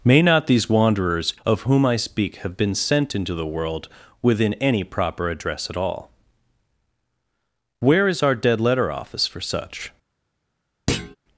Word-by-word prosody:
May 130 +5 +8
not 165 -3 +5
these 120 -5 +3
wanderers 95 -7 +2
of 110 0 +1
whom 135 +3 +3
I 120 -2 +3
speak 105 -3 -3
have 90 -2 -9
been 100 -1 0
sent 145 +6 +1
into 95 -3 -4
the 80 -1 -5
world 80 -1 -6 0.3
within 115 -3 +2
any 120 -8 0
proper 85 -3 -3
address 85 -3 -5
at - - -11
all? - - -5 1.7
Where 155 +11 +5
is 185 -5 0
our 140 -2 +4
Dead 115 -1 +1
Letter 125 +2 +2
Office - - -2
for - - -11
such? - - -7
110 Hz, 150 wpm, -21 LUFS, 90-130 Hz, 1.7 s, May